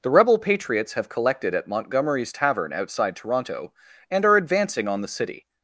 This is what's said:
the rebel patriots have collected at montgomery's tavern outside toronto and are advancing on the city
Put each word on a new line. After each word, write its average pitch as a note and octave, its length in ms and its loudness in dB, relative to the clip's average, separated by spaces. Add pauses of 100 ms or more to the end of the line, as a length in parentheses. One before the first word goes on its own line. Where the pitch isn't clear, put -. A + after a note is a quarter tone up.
the B2+ 60 -2
rebel A3 300 6
patriots F#3+ 540 -2
have A2 160 -4
collected A#2 440 0
at - 140 -2
montgomery's B2+ 680 -2
tavern G#2+ 400 -2
outside F#2+ 440 -4
toronto G#2+ 580 -6 (360)
and G3 140 0
are G#3 140 6
advancing F3+ 500 0
on G2+ 140 -2
the G2+ 60 -6
city - 380 -6 (180)